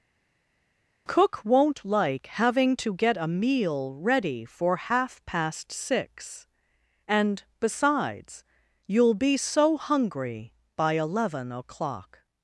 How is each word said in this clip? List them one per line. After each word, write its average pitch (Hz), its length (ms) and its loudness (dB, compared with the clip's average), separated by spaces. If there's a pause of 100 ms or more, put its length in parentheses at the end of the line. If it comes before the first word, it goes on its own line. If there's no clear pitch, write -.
(1080)
Cook - 380 2
won't 277 400 2
like 190 420 0
having 254 500 2
to 214 160 -4
get 180 240 0
a 165 120 -4
meal 175 680 0
ready 156 500 -2
for 175 300 0
half 247 500 -4
past 160 460 -4
six, - 760 -8 (600)
and, 208 380 0 (160)
besides, 214 800 -2 (440)
you'll 226 280 6
be 269 220 2
so 302 400 2
hungry 135 800 -2 (200)
by 156 200 2
eleven 156 580 -2
o'clock." 123 720 -10 (180)